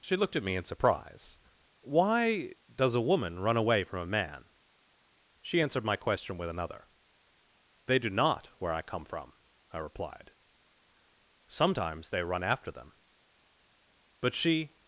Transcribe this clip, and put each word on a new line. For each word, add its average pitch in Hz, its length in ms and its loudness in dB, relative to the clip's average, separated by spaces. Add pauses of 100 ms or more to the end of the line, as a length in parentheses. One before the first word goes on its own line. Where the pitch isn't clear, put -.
She - 160 0
looked 196 180 0
at 143 80 0
me 95 120 0
in 90 100 -2
surprise. - 720 0 (440)
"Why 202 720 2 (200)
DOES 127 220 2
a 123 60 4
woman 113 380 2
run 107 160 2
away 113 280 4
from 92 180 -6
a 87 80 -4
man?" 85 380 -4 (960)
she 170 200 0
answered 139 260 0
my 104 120 2
question 98 400 -2
with 85 140 -4
another. 85 360 -8 (1000)
"They 131 100 4
do 117 140 0
not, 113 380 2 (100)
where 85 160 0
I 80 80 -4
come 85 220 -8
from," 71 280 -10 (360)
I 82 80 -8
replied. - 540 -10 (1120)
"Sometimes 85 640 -2
they 90 140 0
run 87 180 -2
after 95 300 -2
them." 64 220 -18 (1300)
But 123 140 0
she 160 380 0 (160)